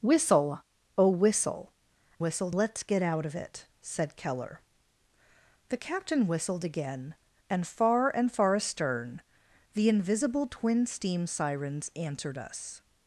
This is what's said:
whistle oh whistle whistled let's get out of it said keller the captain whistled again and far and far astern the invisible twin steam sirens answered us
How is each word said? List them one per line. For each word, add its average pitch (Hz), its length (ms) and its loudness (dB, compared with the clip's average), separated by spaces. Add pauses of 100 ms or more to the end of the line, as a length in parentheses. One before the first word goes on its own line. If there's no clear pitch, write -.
whistle 160 600 4 (340)
oh 190 120 8
whistle 190 640 2 (460)
whistled 175 380 -2
let's 208 320 0
get 190 200 0
out 160 240 0
of 151 100 -8
it - 300 -12 (160)
said - 340 -4
keller 127 460 -6 (1040)
the 254 80 -2
captain 302 500 -2
whistled 170 380 -2
again 143 500 -6 (360)
and 180 180 0
far 240 420 4
and 240 220 0
far 196 240 4
astern 127 640 -4 (540)
the 214 160 4
invisible 226 600 0
twin 233 360 0
steam 175 400 -4
sirens 143 680 -4
answered 143 440 -6
us - 420 -12 (260)